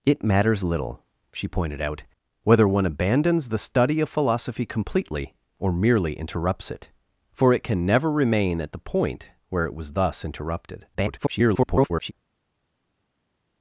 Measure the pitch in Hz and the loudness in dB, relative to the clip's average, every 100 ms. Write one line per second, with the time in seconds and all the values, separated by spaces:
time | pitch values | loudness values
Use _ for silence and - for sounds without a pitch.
0 | - 147 110 98 107 104 90 82 60 60 | 2 0 2 4 4 2 0 -2 -4 -10
1 | _ _ _ - 98 - 80 71 73 76 | _ _ _ -10 -4 -2 -2 -4 -6 -6
2 | - _ _ _ - 113 104 98 95 76 | -14 _ _ _ 4 6 6 4 0 0
3 | 92 131 165 170 127 107 - 131 127 156 | 0 2 2 0 -2 -4 -2 2 2 0
4 | 151 - 135 117 - 113 117 113 - 190 | -2 0 0 0 -2 -4 -4 -4 -2 -2
5 | - 76 69 _ _ _ 95 87 110 117 | -2 -8 -8 _ _ _ -2 2 2 2
6 | 82 - 80 87 85 - - - - _ | 0 -4 -8 -2 -2 -2 -8 -12 -14 _
7 | _ _ _ - 127 123 - 98 87 120 | _ _ _ 2 4 4 0 -2 2 2
8 | 156 151 127 107 95 82 76 85 - 190 | 2 0 2 2 0 -2 -6 -10 -6 -2
9 | 104 - - _ _ 90 80 69 76 80 | -2 -6 -14 _ _ -2 -2 -6 -8 -2
10 | 90 - 80 - 78 85 - - _ - | -2 -2 -8 -6 -6 -6 -8 -18 _ -4
11 | 101 - - - 117 98 127 - 135 85 | -4 -2 -4 2 2 2 2 2 0 -2
12 | - - _ _ _ _ _ _ _ _ | -6 -16 _ _ _ _ _ _ _ _
13 | _ _ _ _ _ _ | _ _ _ _ _ _